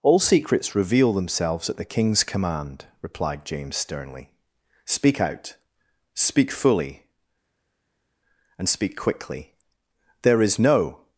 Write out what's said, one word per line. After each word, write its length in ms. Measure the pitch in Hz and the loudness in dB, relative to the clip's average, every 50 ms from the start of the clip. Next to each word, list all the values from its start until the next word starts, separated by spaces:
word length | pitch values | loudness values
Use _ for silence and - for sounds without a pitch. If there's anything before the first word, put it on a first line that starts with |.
| - | 6
"All 160 | 143 160 185 | 4 4 4
secrets 540 | - - 196 160 - - - - - - - | 4 4 2 2 4 2 -2 -2 -2 -2 -2
reveal 400 | 101 98 90 117 127 131 117 104 | -2 0 2 4 4 4 4 2
themselves 560 | 98 90 85 - - 87 82 82 82 - - | -2 -4 -4 -4 -4 -2 -2 -4 -4 -6 -8
at 80 | - | -8
the 80 | - 98 | -8 -10
king's 380 | _ - 117 110 110 104 - - | _ -2 -2 0 0 0 0 -2
command," 640 | - - 98 95 87 82 76 73 71 67 - - - _ _ - | -2 -4 -4 -2 -2 -4 -4 -6 -10 -12 -16 -20 -20 _ _ -16
replied 420 | 92 - - 87 76 73 73 - | -14 -8 -6 -4 -4 -4 -8 -8
James 320 | - 80 73 71 69 - | -10 -8 -8 -8 -8 -8
sternly. 540 | - - - 80 71 67 67 65 67 67 _ _ _ _ _ _ _ _ _ _ _ _ | -8 -8 -8 -8 -10 -10 -12 -14 -16 -18 _ _ _ _ _ _ _ _ _ _ _ _
"Speak 380 | - - - - 143 139 - | -8 -6 2 2 2 4 4
out; 360 | 98 78 - - - - - _ _ _ _ _ _ _ _ _ _ _ _ | -2 -2 -2 -8 -14 -20 -20 _ _ _ _ _ _ _ _ _ _ _ _
speak 340 | - - - - 143 135 135 | -4 -4 0 2 2 2 2
fully, 560 | - - - 135 117 90 73 69 - - _ _ _ _ _ _ _ _ _ _ _ _ _ _ _ _ _ _ _ _ _ _ _ _ _ _ _ _ _ _ _ | -2 0 2 2 2 2 -2 -6 -10 -18 _ _ _ _ _ _ _ _ _ _ _ _ _ _ _ _ _ _ _ _ _ _ _ _ _ _ _ _ _ _ _
and 140 | - 92 - | -6 -4 -4
speak 260 | - - 107 92 - | -2 -2 -4 -4 -4
quickly." 600 | - - 113 - - - - 69 67 - _ _ _ _ _ _ _ _ _ _ _ _ _ _ _ - | -4 -4 -4 -4 -4 -10 -12 -12 -12 -12 _ _ _ _ _ _ _ _ _ _ _ _ _ _ _ 4
"There 180 | 123 120 113 | 4 6 6
is 160 | 110 104 98 - | 4 2 2 2
no 480 | 113 139 151 117 85 65 - - _ _ _ | 4 4 4 4 2 -2 -6 -14 _ _ _